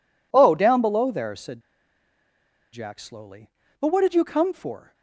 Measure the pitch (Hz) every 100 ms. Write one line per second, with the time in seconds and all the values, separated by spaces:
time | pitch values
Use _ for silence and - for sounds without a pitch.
0 | _ _ _ 254 254 156 208 254 220 208
1 | 262 180 113 101 - 117 _ _ _ _
2 | _ _ _ _ _ _ _ 120 107 104
3 | - 110 104 101 214 _ _ _ 302 370
4 | 381 339 302 302 370 - 139 104 - _